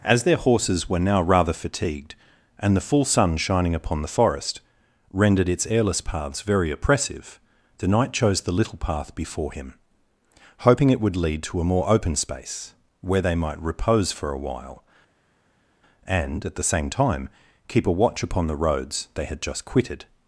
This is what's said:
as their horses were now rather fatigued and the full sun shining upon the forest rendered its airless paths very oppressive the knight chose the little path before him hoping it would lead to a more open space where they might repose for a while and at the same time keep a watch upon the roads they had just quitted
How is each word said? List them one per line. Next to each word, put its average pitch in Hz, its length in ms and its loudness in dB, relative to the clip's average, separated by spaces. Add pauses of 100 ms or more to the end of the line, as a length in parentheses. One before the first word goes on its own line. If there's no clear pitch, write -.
as 120 200 4
their 170 140 4
horses 107 520 2
were 90 100 0
now 95 220 2
rather 85 320 4
fatigued 76 600 -8 (440)
and 101 160 2
the 92 120 -2
full 143 180 2
sun 90 320 2
shining 90 380 0
upon 80 260 -4
the 76 60 -6
forest 76 540 0 (500)
rendered 95 380 4
its 90 180 -2
airless 110 340 0
paths 73 400 -8
very 95 300 0
oppressive - 680 -2 (380)
the - 100 -4
knight 113 260 2
chose 101 280 2
the - 100 -4
little 90 260 0
path 76 380 -4
before 78 360 -6
him 65 240 -14 (840)
hoping 123 300 6
it 127 120 2
would 101 140 0
lead 80 280 0
to - 160 -6
a 82 60 0
more 92 240 2
open 104 260 2
space - 580 -10 (280)
where 95 200 0
they 90 140 0
might 80 260 -4
repose 90 500 0
for - 200 -6
a 69 80 -6
while 67 440 -10 (1200)
and 78 400 -2
at - 100 -8
the - 80 -6
same 76 260 0
time 76 400 -2 (380)
keep - 200 0
a 98 40 2
watch 90 320 0
upon 85 240 -2
the 76 100 -4
roads 71 580 -2
they 76 100 -4
had 71 160 -10
just - 240 -8
quitted - 400 -2 (240)